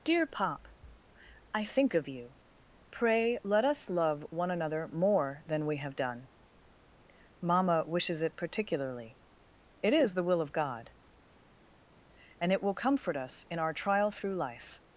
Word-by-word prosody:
Dear 325 +1 +4
Pop, 280 - -3 0.9
I 215 0 0
think 265 +4 +2
of 165 -4 +1
you, 125 -2 -11 0.6
pray 230 0 +2
let 210 +4 +3
us 290 +1 +1
love 160 -5 0
one 175 +2 -2
another 160 -2 -2
more 160 -5 +1
than 155 -2 -2
we 150 0 -1
have 140 -1 -7
done. 125 0 -4 1.1
Mama 175 -2 +3
wishes 170 0 +1
it 160 - -1
particularly, 140 - -4 0.7
it - - +4
is 275 - +5
the 180 - +1
will 175 -1 +2
of 150 -3 -5
God, 140 -7 -3 1.5
and 175 +2 +2
it 195 - +2
will 200 0 0
comfort 260 - 0
us 130 -1 -2
in 170 - -5
our 160 0 0
trial 200 +5 +2
through 195 -1 -5
life. 135 -9 -7
170 Hz, 150 wpm, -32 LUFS, 150-200 Hz, 1.5 s, is